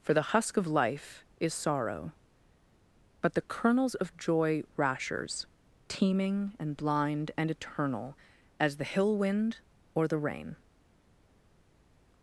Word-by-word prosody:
For 155 - +2
the 155 +5 +2
husk 220 0 +3
of 210 - +4
life 145 -2 0
is 165 -1 0
sorrow; - - -2 1.1
But - - +2
the - - 0
kernels 250 +2 +3
of 180 -2 -5
joy 160 -3 +2
rashers, 135 -3 -1 0.4
Teeming 195 +1 +1
and 150 -1 -4
blind 150 +1 0
and 160 0 +1
eternal 140 -4 -4 0.4
As 150 -2 +3
the 140 -2 -4
hill 205 +2 +3
wind 210 +3 +1 0.4
or 160 -1 +3
the 160 0 0
rain. 145 - -5
160 Hz, 125 wpm, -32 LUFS, 150-195 Hz, 1.1 s, of